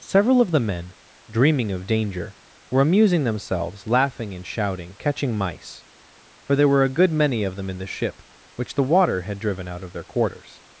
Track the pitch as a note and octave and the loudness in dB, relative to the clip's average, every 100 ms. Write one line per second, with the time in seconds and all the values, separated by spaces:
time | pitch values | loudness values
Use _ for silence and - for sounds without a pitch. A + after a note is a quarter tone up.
0 | - G3 G#3+ B3+ G#3 D#3 A2 F2 F2 - | 2 2 4 4 4 2 0 -4 -8 -16
1 | - - - A2 C#3+ D3 A2 F#2 F#2+ A2 | -20 -20 -4 2 4 2 0 -4 -2 0
2 | G#2 F2+ F2+ - - - - C3 C#3+ F#3+ | 0 -4 -8 -12 -20 -20 -2 2 4 4
3 | G#3+ F3 B2+ G#2+ - F2+ E2+ G2 - A#2+ | 4 4 0 -2 -2 -4 -4 -8 0 0
4 | C3+ - G#2+ F#2 E2+ - G2+ F#2 F2 - | 0 -4 -10 -8 -8 -4 -2 -4 -8 -6
5 | D3 C#3+ C3+ A2 F#2 - - - - - | -4 -2 -2 -2 -2 -6 -16 -20 -20 -20
6 | - - - - - C#3 C#3+ C#3 C3+ C3+ | -20 -20 -20 -20 -2 2 4 4 2 2
7 | E3+ D#3 D3 A#2 G2 F#2+ F#2+ F#2 F#2+ - | 2 2 0 0 -2 -2 -6 -6 -8 -4
8 | A2 - - - - - B2 - C3+ F3 | -6 -6 -20 -20 -16 -8 -4 -2 2 4
9 | E3 F#2 F2+ G2+ G#2+ F#2+ F2+ F2 F2+ F2 | 4 0 -4 -4 -4 -4 -6 -8 -10 -12
10 | - B2 A2 - - - - - | -6 -2 -2 -2 -20 -20 -20 -20